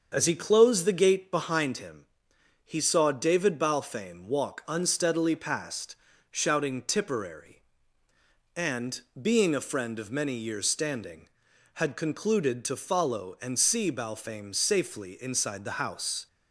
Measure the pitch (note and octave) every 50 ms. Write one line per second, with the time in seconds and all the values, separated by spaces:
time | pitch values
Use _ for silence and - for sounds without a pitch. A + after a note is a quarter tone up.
0 | _ _ - C#3 C#3 E3+ E3+ E3 - - G#3 A3 A3+ B3 A#3+ F#3 E3 G#3 F#3+ D#3+
1 | F#3+ F#3+ F#3+ F#3+ F#3+ _ - E3 - - E3 D#3+ D3+ C3+ A#2 - G2+ E2+ D#2 D2
2 | - _ _ _ _ _ _ _ _ _ _ _ _ _ - D#3 C#3+ - - E3+
3 | D#3 D3 C#3+ B2 D3+ E3 F3 F#3 F3+ G#3 E3 C3 D#3+ D3+ D3+ C#3+ B2 - - A2+
4 | G2 F2+ E2+ F2 F2+ G2+ C3 C#3+ B2+ G2+ - - - - D#3 E3+ F3+ E3+ - -
5 | F3 E3 D#3+ E3 D#3+ E3 D#3+ D#3+ - D#3 C#3 G#2+ F2 F2 - - - - - _
6 | _ _ _ _ _ _ - - - E3+ D3+ D3 C#3+ C#3 C3 B2+ A2+ - - G#3
7 | G3+ - C3+ A2+ G2+ F2 D#2+ D2 - - - _ _ _ _ _ _ _ _ _
8 | _ _ _ _ _ _ _ _ _ _ _ E3+ F3 D#3 C3 A#2+ A#2+ B2+ - -
9 | _ _ _ C3+ B2 A3 A#3 A3+ G3+ E3+ D3 C3 - - - C3+ A#2+ A#2 A2+ A2
10 | G#2+ F#2+ B2 C#3+ D3 C#3+ B2+ A#2 A2 A2 A2 G2+ F#2+ - - - D#3 D3+ C#3+ A#2
11 | G2 E2+ E2 D#2+ - _ _ _ _ _ _ _ _ _ _ - E3 D3+ A#2+ -
12 | E3 D#3 C#3+ - - G#3 A3 G#3 D3+ C3 A#2+ B2 A#2 - C3 - - - F#3+ F3+
13 | E3+ C#3 A#2 G#2 F#2 F2+ G2+ _ - B2+ B2+ - - - A3+ A#3 G#3+ E3+ C3 A2+
14 | A#2 A2 G#2+ - - A#2 A2 G#2+ G2+ G2+ G2 - - - G#3 F#3+ E3 - - A2+
15 | G2 F2+ F#2+ - B2 C3 B2+ - - A#2 G2+ G2 G2+ A2+ - - C#3 A2 F2 -
16 | - - - - - _ _ _ _ _